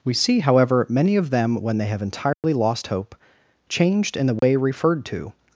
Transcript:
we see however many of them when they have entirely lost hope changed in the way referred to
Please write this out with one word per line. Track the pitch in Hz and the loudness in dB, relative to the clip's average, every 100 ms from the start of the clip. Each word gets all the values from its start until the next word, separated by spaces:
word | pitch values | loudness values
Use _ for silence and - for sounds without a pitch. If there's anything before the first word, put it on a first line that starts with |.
we | 131 | -2
see | 123 - 247 | -2 0 2
however | 143 127 127 127 - | 4 4 6 2 2
many | 123 175 | 0 2
of | 202 160 | 2 0
them | 123 117 110 | 0 0 -2
when | 107 110 | -2 -2
they | |
have | 104 104 | -2 -4
entirely | 101 - 139 139 160 | -6 -4 -4 -2 -2
lost | 139 110 120 - | 0 0 -2 -4
hope | 95 101 - _ _ _ _ _ | -6 -6 -18 _ _ _ _ _
changed | - 175 202 202 - | 0 2 2 -2 -2
in | |
the | 131 | -2
way | 113 131 | 2 2
referred | 135 131 131 165 165 | 2 0 0 0 0
to | - 90 73 - _ | -4 -8 -8 -16 _